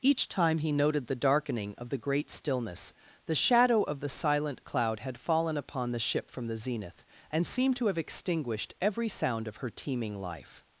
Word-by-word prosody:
Each 275 0 +5
time 165 -3 +3
he 155 0 0
noted 145 -1 +2
the 135 - -2
darkening 125 -6 +1
of 120 0 -9
the 140 - -1
great 140 +4 -1
stillness. 125 - -4 0.4
The 160 - +1
shadow 240 - +6
of 150 -1 -4
the 145 - -3
silent 145 -1 0
cloud 115 -5 0
had 130 -1 -6
fallen 160 +2 +1
upon 130 -4 -3
the 120 - -2
ship 110 - 0
from 125 -2 -6
the 115 -1 -3
zenith, 110 -6 -6 0.3
and 160 +3 +2
seemed 255 +4 +2
to 245 - -1
have 195 -5 +2
extinguished 155 - -3
every 215 +4 +1
sound 115 - -1
of 110 0 -8
her 125 - -4
teeming 115 -5 -4
life. 90 -3 -9
140 Hz, 195 wpm, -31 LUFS, 115-160 Hz, 0.4 s, shadow